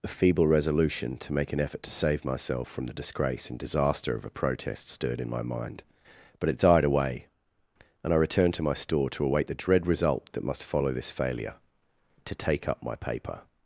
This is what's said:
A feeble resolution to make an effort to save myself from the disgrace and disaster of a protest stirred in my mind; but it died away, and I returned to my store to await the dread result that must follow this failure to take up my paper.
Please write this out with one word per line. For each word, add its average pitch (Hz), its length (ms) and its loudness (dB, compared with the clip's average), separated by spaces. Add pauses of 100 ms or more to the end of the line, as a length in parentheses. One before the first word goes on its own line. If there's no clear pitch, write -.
A - 40 -8
feeble 85 400 4
resolution 76 680 2
to - 160 -8
make 71 200 -2
an 71 60 -2
effort - 240 -4
to - 80 -6
save 76 340 0
myself 64 420 -2
from 64 200 -6
the 60 60 -10
disgrace 65 580 -4
and 62 80 -8
disaster 71 560 0
of 55 100 -8
a - 60 -10
protest - 580 -4
stirred 60 320 -2
in 58 80 -6
my 58 140 -4
mind; 58 400 -6 (560)
but 78 100 2
it 67 80 0
died 85 260 8
away, 69 440 0 (760)
and 80 80 -2
I 82 60 4
returned 85 380 4
to 80 80 -2
my 73 100 0
store 71 380 0
to - 140 -2
await 73 200 2
the - 80 -8
dread 90 320 2
result 80 460 0
that - 120 -6
must - 200 -4
follow 69 280 0
this 62 200 -2
failure 60 460 -4 (680)
to 98 100 -8
take - 320 0
up 65 140 -2
my 57 140 -6
paper. - 460 -6 (240)